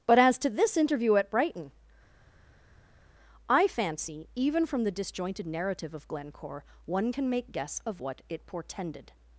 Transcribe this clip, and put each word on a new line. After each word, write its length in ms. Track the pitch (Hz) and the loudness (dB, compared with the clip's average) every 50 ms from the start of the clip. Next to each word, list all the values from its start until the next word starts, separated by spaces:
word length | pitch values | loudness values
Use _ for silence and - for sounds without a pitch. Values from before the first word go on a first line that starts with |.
| _ | _
But 140 | - 233 240 | 8 8 8
as 180 | 254 254 254 - | 8 8 6 4
to 100 | - 269 | -2 -2
this 280 | 208 262 427 440 - | 2 2 0 2 4
interview 380 | 330 311 294 311 233 233 226 208 | 2 2 2 2 2 4 4 4
at 160 | 202 196 - | 4 4 2
Brighton, 400 | - 226 294 349 - 185 151 139 - - - - - - - - - - - - _ - - - - - - _ - - - _ - - - - - - - - - - - - | 0 0 0 0 -2 -8 -12 -12 -16 -20 -20 -20 -20 -20 -20 -20 -20 -20 -20 -20 _ -20 -20 -20 -20 -20 -20 _ -20 -20 -20 _ -20 -20 -20 -20 -20 -20 -20 -20 -20 -20 -2 0
I 180 | 247 302 381 | 2 4 4
fancy 640 | 370 - - 208 170 156 - - - 156 151 156 - - | 2 0 -2 -4 -4 -4 -6 -10 -10 -12 -14 -14 -10 -4
even 320 | 247 254 294 294 330 330 | -2 -2 0 2 0 0
from 180 | - - 247 226 | 0 0 -2 -2
the 60 | 208 | -2
disjointed 560 | 180 - 190 - - - 180 185 185 - 175 | -2 -4 -8 -8 -6 -6 -6 -6 -6 -6 -8
narrative 480 | 160 160 160 180 196 185 - 170 151 160 | -6 -6 -4 -4 -4 -4 -6 -8 -10 -10
of 140 | 147 - - | -12 -10 -8
Glencore 560 | 147 147 143 147 143 - - 147 143 143 - - - - - | -8 -8 -8 -12 -14 -14 -12 -12 -12 -12 -14 -18 -20 -18 -8
one 260 | - 175 190 208 240 | -4 -2 -2 -2 -2
can 180 | 240 277 277 254 | -2 -2 -2 0
make 240 | 247 247 240 - | -2 -2 -4 -6
guess 300 | - 156 139 160 - - - | -6 -6 -6 -6 -8 -8 -8
of 140 | 233 196 170 | -8 -8 -6
what 240 | 127 135 131 - - _ | -8 -8 -8 -10 -10 _
it 180 | 165 156 - | -12 -12 -10
portended. 680 | - - 170 156 - - - 180 170 143 139 135 - _ _ _ - - | -10 -10 -10 -10 -10 -10 -8 -8 -8 -8 -10 -16 -20 _ _ _ -20 -20